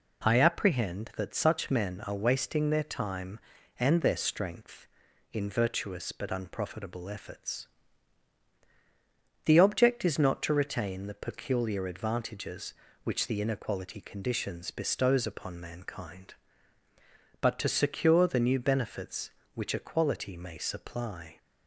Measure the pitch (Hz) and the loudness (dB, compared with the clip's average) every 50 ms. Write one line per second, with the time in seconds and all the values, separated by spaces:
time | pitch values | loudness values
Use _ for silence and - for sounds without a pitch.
0 | _ _ _ _ - 110 113 123 139 170 - - - 196 143 123 110 90 85 98 | _ _ _ _ 2 4 6 6 6 6 4 4 2 2 4 4 0 0 -2 -6
1 | 113 - - - 104 - - - - 156 165 - - - 135 117 104 92 90 95 | -6 -6 -4 -4 -4 -4 -4 2 2 2 2 2 -2 0 0 2 2 0 -2 -6
2 | - 101 104 101 104 120 131 139 - - - 156 151 151 151 151 151 - - - | -4 -4 -4 0 2 2 2 2 -2 -2 -2 0 2 2 2 0 -2 -4 -4 -4
3 | 107 101 95 92 92 92 101 110 _ - - - _ _ _ - 123 135 160 170 | -4 -2 -2 -4 -6 -8 -10 -12 _ -20 -20 -20 _ _ _ 0 2 4 4 4
4 | - 117 90 - - - - - 104 87 87 98 - - - - - _ _ _ | 4 2 0 0 -4 -6 -4 -4 -4 -4 -4 -10 -14 -18 -20 -20 -20 _ _ _
5 | _ _ _ _ _ _ - 110 101 101 - 120 117 117 - - - 101 92 90 | _ _ _ _ _ _ -4 -4 -4 -2 2 2 2 2 0 -4 -6 -4 -8 -6
6 | - - - _ 104 98 95 95 95 90 - - 104 - - - 101 90 - 92 | -8 -10 -8 _ -4 -4 -4 -4 -4 -6 -4 -6 -6 -4 -6 -10 -10 -8 -8 -8
7 | 87 95 104 107 - - - - _ - - - - _ _ _ _ _ _ _ | -8 -8 -8 -8 -10 -12 -14 -12 _ -10 -10 -10 -12 _ _ _ _ _ _ _
8 | _ _ _ _ _ _ _ _ _ _ _ _ _ _ _ _ _ _ _ _ | _ _ _ _ _ _ _ _ _ _ _ _ _ _ _ _ _ _ _ _
9 | _ _ _ _ _ _ _ _ _ - 156 160 185 208 202 - 240 240 240 - | _ _ _ _ _ _ _ _ _ 6 8 8 8 8 8 6 6 6 6 2
10 | - 175 143 - 147 135 - - - - 151 147 139 - - 123 107 98 95 92 | -2 0 2 4 4 2 2 0 0 0 2 2 2 0 -2 -4 -2 -2 -4 -4
11 | 98 101 101 _ - - - - - - 127 123 120 110 104 98 92 92 90 - | -6 -8 -8 _ -8 -8 -8 -8 -4 -2 0 0 2 0 0 -2 -2 -4 -4 -2
12 | - 110 117 120 113 - 113 101 - 92 90 95 - - - _ - - _ _ | -2 0 0 -2 -4 -6 -10 -10 -8 -8 -8 -8 -10 -12 -14 _ -20 -20 _ _
13 | _ 113 104 - - - 113 101 104 113 107 - - - 104 95 92 - - 101 | _ -4 -2 -2 -2 -2 0 0 0 0 -2 -2 -2 -2 -2 -2 -4 -8 -10 -14
14 | - - - 101 95 123 117 - - - 87 85 87 - - - 104 - - - | -14 -8 -8 -4 -2 -2 -2 -2 -4 -6 -8 -8 -10 -10 -8 -6 -4 -4 -2 2
15 | 131 127 135 131 113 104 - - - 92 87 85 85 85 85 87 92 - - - | 2 2 4 2 0 -2 -6 -6 -10 -8 -8 -8 -8 -10 -10 -12 -12 -12 -10 -10
16 | 90 82 85 92 92 - - _ _ _ _ _ _ _ _ _ _ _ _ _ | -10 -10 -12 -16 -16 -20 -20 _ _ _ _ _ _ _ _ _ _ _ _ _
17 | _ _ - - _ _ _ _ - 127 - - - 135 - - - 139 - - | _ _ -20 -20 _ _ _ _ 2 2 2 2 -4 -2 2 2 0 0 0 2
18 | - 160 160 175 180 175 - 123 120 123 131 131 127 - 135 135 120 - - - | 4 6 6 6 6 4 4 2 2 4 2 2 2 2 2 2 0 -2 -6 -10
19 | 92 - - - - - _ _ _ _ _ 117 107 - - 110 - - - 160 | -10 -8 -8 -10 -10 -10 _ _ _ _ _ -6 -4 -2 -4 -4 -6 -2 0 2
20 | 165 147 107 - - - 92 85 90 87 82 80 - - - - _ - - 120 | 2 2 0 -2 -4 -10 -8 -10 -10 -10 -10 -8 -6 -6 -6 -8 _ -8 -6 -4
21 | 120 110 95 85 85 82 - _ _ _ _ _ _ | -4 -4 -6 -8 -12 -14 -18 _ _ _ _ _ _